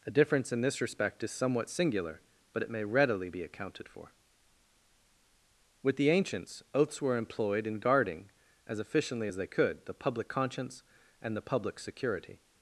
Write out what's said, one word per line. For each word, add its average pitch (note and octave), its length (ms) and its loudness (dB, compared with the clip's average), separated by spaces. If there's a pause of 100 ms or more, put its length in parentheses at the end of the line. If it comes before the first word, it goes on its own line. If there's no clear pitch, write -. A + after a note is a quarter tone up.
The A2 80 -6
difference C#3 400 4
in A#2+ 100 0
this C3+ 200 0
respect - 420 -2
is A2 80 -4
somewhat B2+ 380 0
singular, G2 520 0 (320)
but A2+ 100 0
it A2 80 -6
may A2 120 -4
readily G#2+ 460 2
be F2+ 160 -6
accounted - 460 -10
for. - 240 -18 (1700)
With C3+ 140 2
the C#3+ 120 4
ancients, D#3+ 540 0 (100)
oaths D3 280 2
were B2+ 160 2
employed A2 500 0
in G#2+ 120 -4
guarding G#2 520 2 (360)
as A2 120 -4
efficiently A2+ 480 -2
as F#2+ 120 -4
they F#2 100 -4
could G#2+ 380 0
the F#2 80 -10
public A#2+ 340 -2
conscience C3 560 -4 (380)
and A2 140 -4
the G#2 60 -4
public G#2+ 380 -2
security. G2 600 -6 (200)